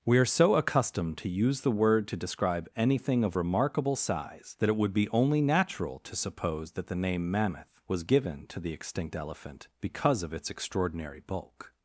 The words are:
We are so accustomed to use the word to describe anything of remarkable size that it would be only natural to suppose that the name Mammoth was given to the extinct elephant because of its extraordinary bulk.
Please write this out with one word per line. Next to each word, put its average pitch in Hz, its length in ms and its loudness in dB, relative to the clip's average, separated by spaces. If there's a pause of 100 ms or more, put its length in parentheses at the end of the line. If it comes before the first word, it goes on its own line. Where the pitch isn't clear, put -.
We 120 140 6
are 127 80 6
so 180 300 4
accustomed 107 640 0
to - 100 -6
use 113 320 0
the 143 80 2
word 110 380 4
to 104 100 -6
describe 87 580 -2
anything 123 480 2
of 98 140 0
remarkable 127 640 0
size - 640 -6
that 107 100 2
it 107 80 2
would 104 160 2
be 104 160 2
only 139 320 4
natural 139 640 0
to - 100 -14
suppose 82 580 -4
that 90 140 -6
the 92 80 -4
name 90 340 -2
Mammoth 98 600 -2
was 87 160 -2
given 90 440 0
to - 120 -10
the 82 140 -6
extinct 80 420 -8
elephant 76 540 -10 (100)
because 113 420 0
of 80 120 -6
its - 160 -8
extraordinary 80 720 -4
bulk. - 500 -10 (120)